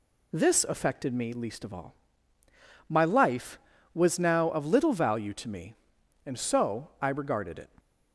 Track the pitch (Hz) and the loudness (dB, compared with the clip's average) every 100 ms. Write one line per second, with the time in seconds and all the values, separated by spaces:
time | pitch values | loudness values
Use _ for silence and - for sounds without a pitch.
0 | _ _ _ 160 311 339 - 147 147 - | _ _ _ 2 4 4 0 -2 -2 -2
1 | 143 123 117 120 117 - 101 92 78 _ | -4 -2 -4 -6 -8 -8 -12 -12 -14 _
2 | _ _ _ _ _ _ - - _ 160 | _ _ _ _ _ _ -20 -20 _ 2
3 | 165 247 214 123 - - _ _ _ 165 | 4 4 4 2 -6 -18 _ _ _ 2
4 | 175 - 175 165 165 156 147 233 320 196 | 2 4 2 2 2 0 2 4 4 2
5 | 131 110 104 101 120 98 87 - _ _ | 0 0 -4 -8 -10 -10 -12 -20 _ _
6 | _ _ - 127 - 269 165 107 156 _ | _ _ -12 -8 0 0 0 -2 -10 _
7 | 139 139 139 113 85 78 - _ _ _ | -4 -4 -4 -4 -4 -10 -16 _ _ _
8 | _ | _